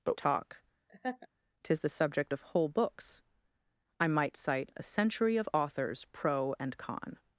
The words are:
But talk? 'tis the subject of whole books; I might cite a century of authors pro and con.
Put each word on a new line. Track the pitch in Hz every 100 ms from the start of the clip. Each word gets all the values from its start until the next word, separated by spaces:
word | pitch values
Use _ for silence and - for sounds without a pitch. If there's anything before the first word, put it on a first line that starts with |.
But | -
talk? | - 143 139 - - _ _ _ - 262 254 - _ _ _
'tis | - 156
the | 151
subject | - 151 147 147
of | 143
whole | - 180 156
books; | 180 233 - - - _ _ _ _ _ _ _ _
I | 165
might | 151 143
cite | - - 131 -
a | -
century | - - 214 - 226 226
of | 214
authors | 156 147 - 131 - -
pro | - 160 139 135 131
and | 135 -
con. | - - - - _